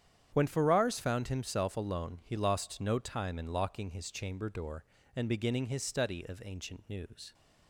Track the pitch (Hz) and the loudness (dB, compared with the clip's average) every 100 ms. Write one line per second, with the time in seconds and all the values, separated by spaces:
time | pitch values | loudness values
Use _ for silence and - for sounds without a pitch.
0 | _ _ _ 147 147 165 151 180 240 - | _ _ _ 2 4 4 6 6 6 0
1 | 127 120 123 131 120 110 95 - 104 87 | 0 0 0 -2 0 0 2 0 0 0
2 | 82 87 - 110 104 98 - - 101 117 | -2 -8 -6 2 4 2 0 -4 0 0
3 | - 120 95 82 82 87 95 - 98 87 | 0 -4 -2 -2 -2 0 0 -2 -6 -6
4 | - - 98 92 107 92 78 78 - _ | -8 -6 -6 -4 -4 -4 -6 -8 -12 _
5 | _ - 117 113 117 123 123 135 - - | _ -4 0 2 2 2 0 -2 -2 0
6 | 117 87 - 87 98 92 - 90 - 101 | 0 -2 -6 -8 -8 -8 -8 -12 -8 -6
7 | 85 - - _ _ _ | -6 -12 -16 _ _ _